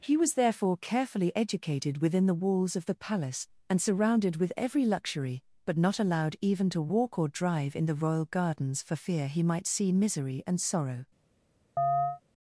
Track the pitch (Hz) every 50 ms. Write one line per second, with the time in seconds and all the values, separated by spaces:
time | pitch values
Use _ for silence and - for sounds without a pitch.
0 | - - 294 311 339 294 - 262 247 233 214 - 208 190 180 - - - 208 247
1 | 262 240 - 208 180 175 - 202 226 - - 185 - 160 147 139 - 147 139 147
2 | 160 165 165 185 190 190 175 165 185 196 196 185 185 180 - 185 165 - 180 _
3 | - - 220 190 147 131 131 - - _ - - _ _ 185 180 - 220 196 185
4 | 214 220 233 226 202 185 165 160 185 175 - - 233 254 - 294 262 226 202 -
5 | - - - 156 135 127 127 131 _ - - _ _ - 165 160 170 190 202 -
6 | 214 185 170 160 156 156 - - - 196 202 180 196 185 - 170 151 151 185 226
7 | 247 240 - - 160 147 - - 175 180 170 156 139 139 - 165 160 160 156 143
8 | 160 156 160 160 160 - - 185 180 170 156 - 135 135 135 - - - 165 147
9 | - - 175 156 139 139 143 170 165 170 170 170 - - - - 202 185 185 190
10 | 202 214 - 151 135 131 131 135 - - 180 175 - - - 175 143 131 127 123
11 | 131 _ _ _ _ _ _ _ _ _ _ _ _ _ _ 698 698 698 698 679
12 | 698 698 698 698 _ _ _ _ _